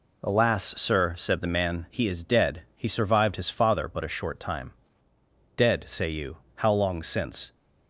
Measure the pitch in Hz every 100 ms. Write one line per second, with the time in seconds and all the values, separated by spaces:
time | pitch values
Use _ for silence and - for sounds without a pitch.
0 | _ _ 104 101 117 104 - - - 104
1 | 87 85 - 90 87 87 87 87 85 -
2 | 110 87 85 117 82 71 - _ 113 -
3 | 101 110 107 92 92 - 110 92 73 -
4 | 78 - 85 71 - 76 64 - _ _
5 | _ _ _ _ _ - 120 85 - -
6 | 85 76 69 - _ - 110 104 98 87
7 | - 110 69 - - _ _ _